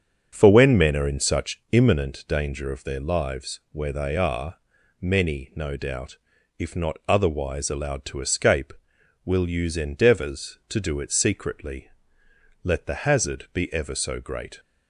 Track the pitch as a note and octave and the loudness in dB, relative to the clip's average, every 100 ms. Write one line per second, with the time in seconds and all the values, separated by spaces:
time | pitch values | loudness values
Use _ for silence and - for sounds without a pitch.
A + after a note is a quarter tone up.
0 | _ _ _ - G#2+ G#2+ C#3 A2+ D#2 C#2+ | _ _ _ 6 8 10 8 6 4 2
1 | C#2+ C#2 - C#2 - - _ A2+ B2+ D#2 | -2 -2 -2 -2 -4 -14 _ 4 4 4
2 | C#2 - - D2+ D2 C#2 C2+ C2+ - C2+ | -2 -8 -4 -4 -4 -6 -8 -8 -8 -6
3 | D2 F2 C2+ C2 - - _ D2+ D2 C#2 | -2 -2 -2 -8 -10 -14 _ -8 -6 -4
4 | C#2+ D#2 F2 A#1+ D2+ - _ _ _ _ | -4 -2 -2 -4 -8 -14 _ _ _ _
5 | F2+ F#2+ E2+ C#2+ C2+ - D2 C#2 C#2 B1+ | 0 0 0 -4 -10 -8 -8 -6 -6 -8
6 | C2 - _ _ _ _ E2+ - E2 - | -10 -18 _ _ _ _ -8 -4 -4 -6
7 | - G2+ F#2+ D2 C#2 C#2 - C#2+ C#2+ C#2 | 0 2 2 0 -6 -6 -6 -6 -6 -8
8 | - C#2+ C2 - A#2+ D#2 C2 - _ _ | -10 -8 -6 2 2 2 -2 -18 _ _
9 | _ _ - F#2 F2 E2+ E2+ D#2+ D2 C#2+ | _ _ -2 0 0 -2 -2 -2 -6 4
10 | A#2 G2 D2 C2+ - - _ A2+ F2+ C#2+ | 6 6 0 -8 -14 -18 _ -4 -2 -4
11 | C#2 - A2 G2 - - D2 C2+ - _ | -2 0 0 -2 -6 -8 -12 -14 -16 _
12 | _ _ _ _ _ _ F#2 E2 - C#2+ | _ _ _ _ _ _ -2 -2 -2 -6
13 | D3 C#3+ D#2+ C2+ - F#2 E2+ D#2+ D2 C2+ | 0 0 0 -6 -8 -6 -4 -4 -6 -6
14 | - B1+ - B1 B1 - _ _ | -6 -8 -8 -10 -10 -18 _ _